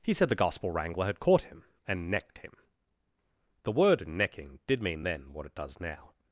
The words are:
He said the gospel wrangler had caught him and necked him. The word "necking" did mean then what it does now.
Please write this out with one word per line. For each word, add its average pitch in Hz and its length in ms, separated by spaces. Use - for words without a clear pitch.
He 220 120
said 170 160
the 120 60
gospel 90 360
wrangler 82 340
had 101 140
caught - 240
him - 200
and 90 220
necked - 300
him. - 140
The 107 80
word 160 360
"necking" 78 580
did 127 160
mean 82 240
then 73 300
what 73 140
it - 80
does 73 260
now. 80 320